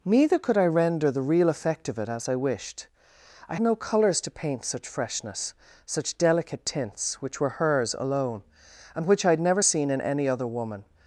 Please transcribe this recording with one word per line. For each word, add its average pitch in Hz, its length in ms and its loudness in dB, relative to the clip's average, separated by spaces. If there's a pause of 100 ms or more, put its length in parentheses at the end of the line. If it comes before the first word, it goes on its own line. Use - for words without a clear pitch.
Neither 285 340 4
could 220 180 0
I 190 80 4
render 165 460 2
the 131 100 -2
real 165 260 4
effect 160 400 -2
of 117 120 -4
it 107 100 -4
as 117 180 -6
I 131 80 0
wished. 127 520 -6 (600)
I - 120 -8
no 226 160 2
colours 214 460 2
to - 100 -8
paint 139 340 -6
such - 220 -8
freshness, - 680 -8 (320)
such - 320 -6
delicate 165 480 2
tints, - 560 -6
which 135 180 -8
were 139 220 -2
hers 139 320 2
alone, 131 500 -4 (520)
and 165 100 -4
which 196 200 2
I 185 40 6
had 160 100 4
never 180 220 2
seen 147 320 2
in 135 100 0
any 143 280 0
other 127 180 -2
woman. 113 380 -6 (220)